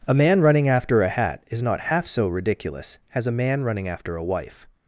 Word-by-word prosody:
A 130 - +3
man 165 +7 +6
running 150 -2 +6
after 125 -4 +3
a 90 - +1
hat 115 +3 -2
is 115 +1 -5
not 120 +5 -2
half 165 +2 +1
so 115 -6 0
ridiculous 90 +3 -4 0.2
as - - -2
a 120 - 0
man 130 +3 -1
running 100 -5 -3
after 85 0 -7
a 85 - -7
wife. - - -6
120 Hz, 220 wpm, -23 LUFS, 100-135 Hz, 0.2 s, man